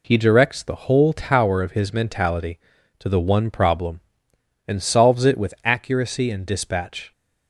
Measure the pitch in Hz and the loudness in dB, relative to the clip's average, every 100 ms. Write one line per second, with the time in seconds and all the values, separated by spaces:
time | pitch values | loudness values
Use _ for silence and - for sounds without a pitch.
0 | - 113 110 113 135 - - 92 - 135 | 0 2 4 4 4 -2 -12 -10 0 2
1 | 151 - - 131 107 95 90 107 98 113 | 2 0 0 2 2 0 -2 -4 -4 -4
2 | 113 - 87 85 85 85 _ _ _ _ | -6 -2 -2 -2 -8 -12 _ _ _ _
3 | 98 95 85 101 113 - 92 82 87 82 | -2 -2 2 0 0 0 0 0 -4 -10
4 | _ _ _ _ _ _ - 101 - 120 | _ _ _ _ _ _ -8 -8 0 4
5 | 123 123 135 123 98 - 117 120 - 131 | 4 4 2 0 -6 -4 -2 -2 -2 -4
6 | 120 - 123 101 90 98 - 90 90 - | -4 -4 -6 -6 -6 -6 -4 -6 -8 -16
7 | - _ _ _ | -18 _ _ _